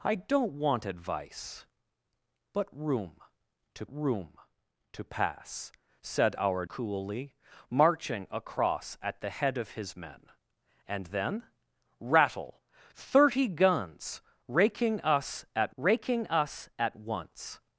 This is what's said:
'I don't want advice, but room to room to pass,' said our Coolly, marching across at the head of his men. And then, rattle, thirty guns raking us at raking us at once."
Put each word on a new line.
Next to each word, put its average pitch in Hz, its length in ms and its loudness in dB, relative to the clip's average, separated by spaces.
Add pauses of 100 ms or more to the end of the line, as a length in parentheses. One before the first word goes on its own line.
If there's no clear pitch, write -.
'I 208 120 2
don't 220 380 0
want 143 320 2
advice, 85 800 -6 (840)
but 202 180 -2
room 127 460 -2 (580)
to 110 120 -8
room 127 460 -2 (600)
to 104 100 -10
pass,' - 680 -4 (300)
said 110 360 2
our 92 300 0
Coolly, 104 680 -4 (360)
marching 135 600 2
across 110 720 -2
at 101 180 -6
the 104 100 -4
head 131 280 -2
of 113 140 -6
his 104 240 -8
men. 78 280 -14 (600)
And 98 220 -4
then, 104 360 -2 (560)
rattle, 123 640 0 (320)
thirty 269 540 4
guns 156 760 0 (240)
raking 208 560 2
us 143 420 0 (100)
at 110 220 2
raking 226 520 0
us 151 500 -2
at 117 180 -2
once." 107 640 -8 (200)